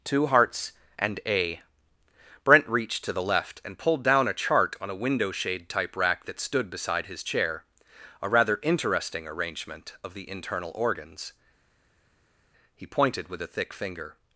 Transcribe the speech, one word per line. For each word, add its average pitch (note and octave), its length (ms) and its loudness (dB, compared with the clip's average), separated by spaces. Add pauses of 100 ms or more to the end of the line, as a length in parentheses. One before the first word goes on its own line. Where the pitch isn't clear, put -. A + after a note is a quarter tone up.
two C#3+ 240 2
hearts B2 460 4 (240)
and" G#2 280 -2
a F2+ 360 0 (800)
Brent D3 240 8
reached A2+ 380 -2
to G2+ 80 -2
the F2+ 80 -2
left F#2 420 0
and G2 140 -12
pulled D#3+ 260 0
down C3 240 4
a G2 60 -2
chart G#2+ 480 2
on G2 80 -4
a G2 60 -4
window A2 360 0
shade F#2 380 -6
type F#2 260 -2
rack F2+ 300 0
that - 140 -10
stood A#2+ 300 0
beside E2+ 360 -4
his F#2+ 180 -12
chair," E2 420 -2 (560)
a G2+ 80 -4
rather G#2+ 340 4
interesting F#2+ 640 0
arrangement D#2+ 760 -8
of F2+ 100 -10
the G2 160 -12
internal F2+ 440 -6
organs." D#2+ 600 -6 (1400)
He - 120 -14
pointed C3 420 0
with F2 140 -8
a E2+ 60 -6
thick - 260 -6
finger. E2+ 420 -10 (200)